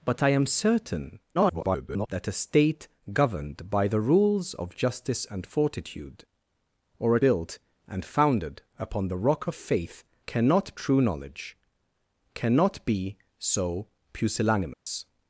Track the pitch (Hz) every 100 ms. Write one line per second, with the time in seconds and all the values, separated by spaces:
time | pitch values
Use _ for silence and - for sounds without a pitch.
0 | - 120 139 139 139 - 208 233 - 80
1 | 69 98 _ 165 196 82 95 90 - 101
2 | 104 92 - - - 151 151 156 - _
3 | - 101 139 92 73 73 90 101 101 107
4 | 110 175 208 202 180 - 90 - 127 -
5 | - 120 - 98 - - 151 - - -
6 | 69 - - _ _ _ _ _ _ _
7 | 117 117 135 95 85 - _ _ - 95
8 | - - 147 117 80 - _ - 113 104
9 | 95 92 117 151 - - - 101 85 -
10 | _ _ - 120 120 180 - - - 135
11 | 120 78 69 - - - _ _ _ _
12 | _ _ _ - 117 127 190 - - 101
13 | 95 - _ _ - 101 90 87 101 _
14 | _ - 110 - 110 107 85 - - -
15 | - _